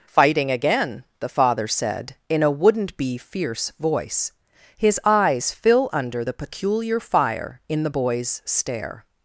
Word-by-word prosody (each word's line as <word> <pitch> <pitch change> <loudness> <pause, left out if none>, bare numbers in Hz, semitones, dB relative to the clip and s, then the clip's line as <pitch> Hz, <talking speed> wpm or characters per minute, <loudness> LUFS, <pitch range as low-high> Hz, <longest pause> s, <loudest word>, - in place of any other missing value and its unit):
"Fighting 145 -2 +4
again," 125 -2 0 0.2
the - - -5
father 120 -4 +2
said, 130 +3 -3
in 160 -1 +1
a 150 - +5
wouldn't 200 +6 +2
be 130 -4 -3
fierce 120 - -5
voice. 155 0 -1 0.5
His 215 -2 +3
eyes 200 -12 +4
fill 240 +4 +4
under 120 -5 -3
the 125 +1 -4
peculiar 220 +9 -3
fire 125 - -1
in 155 0 -2
the 155 - -1
boy's 125 -4 -2
stare. - - -3
150 Hz, 145 wpm, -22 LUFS, 125-200 Hz, 0.5 s, a